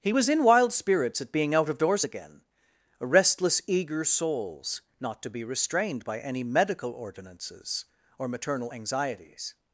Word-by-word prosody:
He 205 0 -1
was 270 +3 +4
in 300 -2 +3
wild 240 +1 +7
spirits 190 - +1
at 130 -3 -12
being 155 -1 0
out 155 0 +3
of 155 - -3
doors 195 +6 +2
again, 75 -2 -9 0.6
a 125 - -6
restless 185 +2 +5
eager 165 -5 -2
souls, 160 +1 -1 0.2
not - - -8
to - - -8
be 120 0 -9
restrained 130 - -2
by 110 0 -6
any 130 -1 -6
medical 125 +2 0
ordinances 95 -5 -9 0.3
or 130 -1 -5
maternal 125 -1 -5
anxieties. 130 +4 -6
150 Hz, 160 wpm, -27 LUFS, 120-190 Hz, 0.6 s, wild